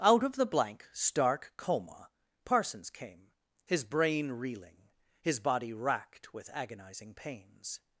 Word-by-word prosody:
Out 230 +4 +10
of 270 -1 0
the 260 -2 +3
blank, 105 - 0
stark - - +2
coma - - -3 0.3
Parsons - - +2
came, 95 +3 -15 0.3
his 175 -6 +2
brain 150 +3 +2
reeling, 100 -7 -8 0.3
his 160 -7 +1
body 120 +1 0
racked 130 +5 -3
with - - -11
agonizing 105 -1 -9
pains. 105 -6 -10
120 Hz, 130 wpm, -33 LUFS, 105-155 Hz, 0.3 s, Out